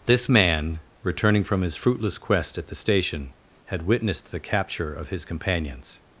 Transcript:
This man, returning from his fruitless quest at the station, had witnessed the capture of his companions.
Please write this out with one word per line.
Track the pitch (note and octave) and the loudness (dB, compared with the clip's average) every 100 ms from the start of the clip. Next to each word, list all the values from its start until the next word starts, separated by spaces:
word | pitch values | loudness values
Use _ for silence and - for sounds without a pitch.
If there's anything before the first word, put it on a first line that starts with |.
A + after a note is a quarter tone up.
| - | 4
This | B2 - | 2 6
man, | A#2 F#2 D#2 D#2+ D#2+ - _ | 6 6 2 -2 -6 -10 _
returning | F#2 - G#2+ G#2 | -6 2 4 4
from | F#2 F#2+ | 2 0
his | F2+ | 0
fruitless | - A2+ - G#2+ - | 0 0 0 -4 -6
quest | - F#2+ - - | 2 2 2 -8
at | D#2+ | -10
the | |
station, | - - G2 F2 D2+ C#2 - _ _ | -6 0 2 0 -6 -10 -14 _ _
had | - F2+ | -8 -6
witnessed | E2 A#2+ A2 F2+ - | 0 0 0 -4 -6
the | E2+ | -12
capture | - G2+ F#2+ - D#2 | -2 -2 -2 -4 -6
of | D2+ D#2+ | -6 -8
his | F2+ | -8
companions. | - E2 - F2 D2+ C2 - - _ _ | -6 -4 -2 -2 -4 -8 -14 -16 _ _